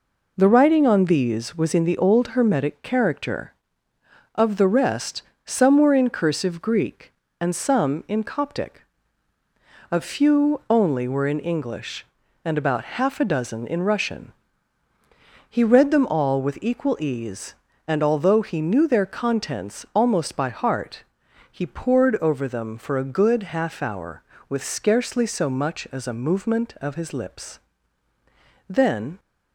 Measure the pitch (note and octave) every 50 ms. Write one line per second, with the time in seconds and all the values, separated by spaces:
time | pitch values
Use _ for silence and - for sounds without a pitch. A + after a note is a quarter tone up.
0 | _ _ _ _ _ _ _ - F#3+ G3 A3+ B3 C#4 D#4 D#4+ D#4 D4 B3+ G#3+ G3
1 | F#3+ E3+ F3+ C#3+ B2+ A#2+ A2 A2 A#2 - - E3 D#3+ D#3 - E3+ E3 E3+ F3 -
2 | F#3+ F#3+ G#3+ A#3+ B3 - - B3 A#3+ G#3+ F#3 C#3 C3 D3 - _ - - B3 B3+
3 | A#3 F3+ C3+ - - B2+ G#2 A1+ - - _ _ _ _ _ _ _ _ _ _
4 | _ _ _ _ _ _ _ - A3+ A3 G#3 G3 G3+ F#3+ G3+ C4 C4+ D3 A2 B2
5 | - - - - _ _ _ _ _ - - - B3+ C4+ C#4 C#4+ D4 D4 C#4 C4+
6 | B3+ A#3+ - - F3+ D#3 D3 - - F#3 E3+ E3+ - A3 A#3 G#3 C#3 - - _
7 | - _ _ _ _ _ _ _ F3 F3 F3 - - - C4+ A#3+ D#3+ C3+ C#3 D#3
8 | - - G3+ A3 G#3+ - - - D4 C#4+ - - F2+ - _ - _ _ _ _
9 | _ _ _ _ _ _ _ _ _ _ _ _ _ _ - - - _ E3+ F3
10 | - - - - C#4+ D4 D4 D4 C#4+ D4 D4 - _ _ A3+ A#3 G#3 E3 C3+ B2
11 | B2 B2 C3 C#3 C#3 C#3+ D3 D3+ C#3 E3+ E3+ D#3+ C3 A#2+ A2+ - A#2+ - - -
12 | - _ _ _ _ _ _ _ _ E3 D#3 D3+ C#3 D3 B2+ A2+ - - - -
13 | B3+ C4+ C4 - D4 G3 D#3+ C3 B2 - A2+ A2 A#2 - D#3+ E3+ F3+ G3+ G#3+ G3+
14 | - - E2 C2+ - - _ _ _ _ _ _ _ _ _ _ _ _ _ _
15 | _ _ _ _ _ _ _ - _ _ - A#3+ A#3+ G#3+ A#3+ B3+ C#4+ C#4+ D4+ D4
16 | C4 - - D#3+ C#3+ C3+ C3+ C3+ C3 C#3+ C#3 - - A3+ A#3+ - - C#4+ B3+ -
17 | D#3+ C#3+ B2 A#2 A#2 A2 F#2 - - - - _ _ _ _ _ _ - D#3+ D3+
18 | D3+ D3 D3+ D3 C#3+ F#3 G#3+ A3 G3+ - - D#3+ D#3 E3 G3+ C#4 E4 D4+ B3+ G#3
19 | F#3+ - - - - A#3+ A#3 A3 - - C3+ G2+ F2+ G#2 - - - _ _ G#3
20 | G#3+ A#3+ A3 F3 D3+ - - - C3+ B2+ A#2+ - - A#3 D#3+ G#2+ - - - -
21 | - _ _ _ _ _ _ - - _ _ - F3+ - _ - - B3+ B3+ B3+
22 | C4 C4 A3 - E3 D#3+ D3+ C3 C#3 B2+ A#2+ A#2 A2+ A2 A2 A#2 - - C#3+ C3
23 | C3+ C3+ B2+ - G3+ A3+ A#3+ A#3+ G3+ E3 - E3 E3 E3 - - D#3 A#2 G#2 F#2+
24 | E2 E2+ D#2 - _ _ - - - _ C#3 - - - - - - G#3 G#3+ B3
25 | A#3+ - - B3 A#3 G#3+ - - F3 C#3 C3 C3 C#3+ D#3+ - - - - - C3
26 | A#2+ B2+ A2+ A#2 B2 D3+ F#3 G3 - A3+ A3+ A#3 A#3 - - - - C#3+ C#3+ E3+
27 | E3 D#3+ - C3 G2 - _ - - - - - _ _ _ _ _ _ _ _
28 | _ _ _ _ _ _ _ _ _ _ _ _ _ - F#3 B3 C4+ G#3 B2+ G#2
29 | G#2+ C#3 F3 - _ _ _ _ _ _